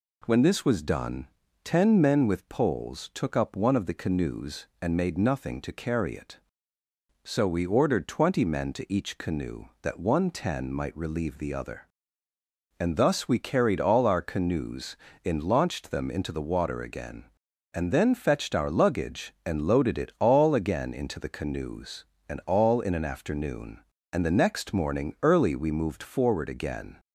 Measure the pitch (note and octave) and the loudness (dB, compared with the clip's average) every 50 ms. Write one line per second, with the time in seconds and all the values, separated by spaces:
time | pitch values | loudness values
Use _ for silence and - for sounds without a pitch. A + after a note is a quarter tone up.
0 | _ _ _ _ - - A#2 A#2+ B2+ E3+ G3+ - - C#3+ A#2 E2 D2+ - E2+ C2+ | _ _ _ _ 0 4 6 6 6 6 4 4 2 2 2 2 2 0 0 0
1 | B1 A#1 B1+ C2 C2+ _ _ _ _ _ _ _ _ - - E3 F#3+ A3+ A3 G3 | 0 -4 -6 -8 -10 _ _ _ _ _ _ _ _ 0 2 4 6 6 8 8
2 | D3 C#3 C#3+ D3 C3+ G#2+ F#2 - _ _ - - B2 F#2 C#2 A#1+ A#1+ A#1+ C2 - | 8 6 6 6 4 4 2 0 _ _ -2 0 0 0 0 -2 -6 -10 -10 -12
3 | - - _ - - C3 - B2 G#2+ - - F#2 G2+ B2 C3+ B2 F#2 E2+ E2+ - | -14 -14 _ -6 -6 -2 0 0 0 0 -2 0 2 2 2 2 0 -2 -6 -4
4 | - G2+ F#2 F2+ F2 D2 A#1 - C#2 D2 D2+ - - _ _ _ - E2+ E2+ F2 | -2 0 2 2 2 0 -2 -6 -8 -10 -10 -12 -16 _ _ _ -2 0 0 0
5 | F2+ F2+ E2 F2+ G2+ B2 C#3 C3+ - - B1 C#2+ - - - - - B2 A#2+ A#2 | 0 0 0 2 2 2 2 0 -4 -8 -8 -8 -10 -12 -12 -8 -6 -2 -2 0
6 | G2 C#2 A1 G1+ - - - _ _ _ _ _ _ _ _ _ _ _ _ _ | -2 -2 -6 -10 -14 -20 -20 _ _ _ _ _ _ _ _ _ _ _ _ _
7 | _ _ _ _ _ - - C3 G#2+ F#2 E2 F2 F2 F2 G2+ B2 D3+ D3+ B2+ F#2+ | _ _ _ _ _ -6 -2 0 0 2 2 0 0 2 2 2 4 4 2 0
8 | D2+ - - - D3+ F3+ F#3+ F3 A#2+ F2 D#2 C#2 C#2 C#2 C2+ - - - G2 G2+ | -2 -4 0 0 2 2 2 2 0 2 0 -2 -2 -4 -6 -8 -6 -2 -2 -2
9 | - - - _ - G#2 D#2+ D2 C#2 A#1 A#1 A1 A1 - _ _ - - - - | -2 -4 -12 _ -6 -4 -4 -2 -4 -6 -8 -12 -14 -18 _ _ -6 -6 -6 -2
10 | E2 G#2 C3 E3+ F#3+ F3+ - - - F#2+ D2 C2 C2 C2 C2+ C#2+ D2 C#2 - D#2 | 0 0 2 2 0 -2 -4 -4 -4 -4 -4 -4 -4 -4 -4 -4 -4 -6 -6 -6
11 | E2 D#2+ D#2 E2 E2 D2+ C2+ - D2 C#2+ C#2 C2+ B1+ - A#1 - - _ _ _ | -6 -4 -2 -2 -4 -4 -6 -6 -6 -6 -6 -6 -6 -8 -12 -14 -16 _ _ _
12 | _ _ _ _ _ _ _ _ _ _ _ _ _ _ _ _ F2 F2 D#2+ D2+ | _ _ _ _ _ _ _ _ _ _ _ _ _ _ _ _ -2 -2 2 2
13 | A#2+ E3+ F#3+ - - - B2+ A2 - - - C3 B2 A2 G2 E2 C2+ F#2 G#2+ B2+ | 2 2 2 -2 0 0 0 0 0 -2 0 2 2 2 2 2 2 4 4 4
14 | B2+ A2 F#2 F2 E2 - - G#2 F2+ F2+ F2 D#2+ B1 A1+ A#1 C2 - - - _ | 4 4 2 0 -2 -4 -4 -2 0 0 0 -2 -2 -6 -8 -10 -12 -12 -16 _
15 | - - - _ _ F#2+ E2 D2+ D2+ F2+ A2 C3+ F3 F3 - - - - - C#2+ | -20 -20 -20 _ _ -2 -2 -2 0 2 2 2 2 0 -2 -8 -8 -6 -4 -4
16 | C2 C2 B1+ - F#2 - - D#2 D2+ D2+ F2+ F2+ E2+ C#2+ B1 A#1+ A#1+ A#1+ - C2+ | -4 -2 -4 -4 -4 -4 -6 -6 -4 -2 0 0 0 0 -2 -6 -8 -10 -10 -10
17 | A#1+ A#1 A1+ A#1 - _ _ _ _ _ _ _ _ _ - E2+ F2 F2 G#2+ D3+ | -10 -10 -12 -14 -18 _ _ _ _ _ _ _ _ _ -4 -4 -2 2 2 4
18 | G#3+ B3 B3+ - - D#3+ D3 - - - - F2 D2 D2 D#2+ A2 F#3 G3+ C3 - | 4 4 2 2 2 0 0 0 0 -2 -2 -2 0 0 2 4 2 2 2 0
19 | C2 A#1+ - - - - _ _ _ F2+ E2 D2+ D2 E2+ A2 C3+ C#3 A2+ D#2 C#2+ | -6 -6 -8 -12 -16 -16 _ _ _ -4 -2 0 2 4 4 4 4 2 0 -2
20 | C#2 - _ _ G2+ A2+ C3 C#3+ D3+ D#3+ D3 A#2+ F#2 G2+ F2+ D2 B1+ B1+ A#1 B1+ | -6 -6 _ _ 4 4 6 6 4 4 2 2 0 0 -2 -2 -2 -6 -6 -6
21 | D2 C2+ - - - D2+ - - D#2+ D2 C#2 C#2 C2 B1 A1+ A1 - - - - | -8 -8 -8 -8 -8 -10 -8 -6 -4 -4 -4 -4 -6 -6 -10 -12 -14 -14 -16 -18
22 | - _ _ _ _ - D2 C#2 - - F2+ G2+ A2 A2+ A#2+ A#2+ - G2 F2+ D#2+ | -18 _ _ _ _ -12 -12 -10 -4 0 2 4 4 4 2 0 0 -2 -2 -2
23 | D#2+ C#2+ C2 - - - D2+ D2 D2+ C#2+ B1 A1 A1+ A1+ A1 - _ _ _ _ | -2 -4 -6 -8 -8 -6 -4 -4 -4 -4 -6 -8 -12 -14 -16 -18 _ _ _ _
24 | _ _ - F2+ F2 D#2+ E2+ A2+ E3 G#3+ - - - - - F#2+ D#2+ D2 C#2+ C#2+ | _ _ -2 0 2 4 4 4 4 2 0 -6 -8 -4 -2 -2 -2 0 -2 -4
25 | C#2+ D2+ - _ - D3+ F3+ F3 B2+ F2 C2+ B1+ D2+ D#2+ D2+ D#2 D#2+ D#2+ C#2+ - | -4 -6 -6 _ 2 4 4 4 4 0 0 -2 -2 -2 0 0 -2 -4 -4 -8
26 | - - - C#3 B2+ A#2+ A2 E2 C#2+ - C2 B1 D#2 C#2+ B1 A1 G1+ G1+ G1+ - | -16 -8 -2 0 0 0 0 0 -4 -6 -6 -6 -6 -6 -6 -8 -10 -14 -18 -20
27 | _ _ | _ _